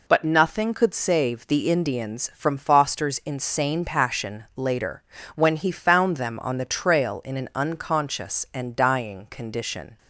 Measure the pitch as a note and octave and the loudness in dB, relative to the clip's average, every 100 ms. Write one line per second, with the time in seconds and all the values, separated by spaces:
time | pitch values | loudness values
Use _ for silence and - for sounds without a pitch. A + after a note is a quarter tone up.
0 | _ - D#3+ D#3+ D#3+ - A3 A3 A3+ - | _ 2 4 4 4 2 -4 2 2 2
1 | - E3+ B2+ A#2+ - D3 A#2 E3+ D#3+ B2 | 0 2 2 -2 -2 0 2 2 2 -2
2 | A2 A2+ - _ D#3 C#3 - D3 C#3+ - | -4 -6 -10 _ -2 -2 4 6 6 0
3 | D3 C3+ - C#3+ - - C#3+ D#3+ F3 D#3 | -4 -4 -6 -6 -4 -2 0 -2 -2 0
4 | B2+ - G2+ G#2+ A2 - C3 B2+ F#2+ - | 0 -2 -8 -10 -14 -6 -2 -2 -4 -8
5 | _ - - - D#3+ D#3 F#3 - - F3+ | _ -20 -16 2 2 2 -4 -2 4 4
6 | F#3 D3 A#2+ A2+ - C3 B2+ - F3+ D#3+ | 4 0 -4 -4 -6 -4 -6 -4 2 2
7 | A#2 G2 - C3+ C3 - D3 E3 - D#3+ | 2 -4 -6 -8 -6 -4 -4 -4 -2 -2
8 | C#3+ - F2+ - - C3 B2 A#2+ B2+ C3 | -2 -8 -8 -8 -8 -8 -6 2 2 2
9 | A2 F#2+ G2+ - A#2 A2+ A2+ G2 D2 A2+ | -2 -12 -14 -12 -8 -6 -6 -10 -12 -20